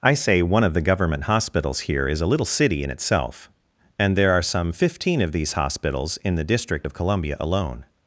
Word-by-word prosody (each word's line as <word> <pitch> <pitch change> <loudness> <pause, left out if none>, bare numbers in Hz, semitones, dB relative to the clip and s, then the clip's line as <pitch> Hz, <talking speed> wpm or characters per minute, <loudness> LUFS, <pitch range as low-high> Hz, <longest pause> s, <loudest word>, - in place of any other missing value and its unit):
I 130 +2 +6
say 105 -10 +3
one 100 +7 +3
of 95 -7 +2
the 90 - +1
Government 85 -5 +1
hospitals 110 - 0
here 70 -2 -1
is 75 +3 -2
a - - 0
little - - +1
city 70 - +2
in 70 - -5
itself, 65 - -2 0.5
and 100 -1 +2
there 100 -1 +5
are 90 -1 +4
some 85 -1 -1
fifteen 175 - 0
of 85 -8 -1
these 75 -4 -1
hospitals 80 +3 -3
in 95 -3 -1
the 80 - -2
District 120 +7 -2
of - - -8
Columbia 85 -5 -2
alone. 80 -6 -3
90 Hz, 210 wpm, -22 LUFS, 80-100 Hz, 0.5 s, I